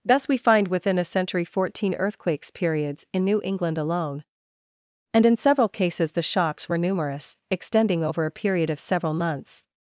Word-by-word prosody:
Thus 265 +2 +4
we 275 - +3
find 220 -4 +5
within 185 +1 0
a 180 - +2
century 180 0 -1
fourteen 190 +2 -1
earthquakes 185 -5 -3
periods 150 -4 -3
in 185 0 +1
New 205 +3 +2
England 175 -4 -2
alone; 155 -2 -3 0.9
and 225 0 +6
in 235 0 +7
several 260 -1 +4
cases 170 -5 -1
the 170 - 0
shocks 165 -2 0
were 170 - -1
numerous, 160 -6 -3
extending 190 -2 +1
over 160 +1 -1
a 155 - -3
period 180 -3 -1
of 155 -2 -3
several 170 -4 -1
months. 165 -3 -4
180 Hz, 170 wpm, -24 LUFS, 160-200 Hz, 0.9 s, in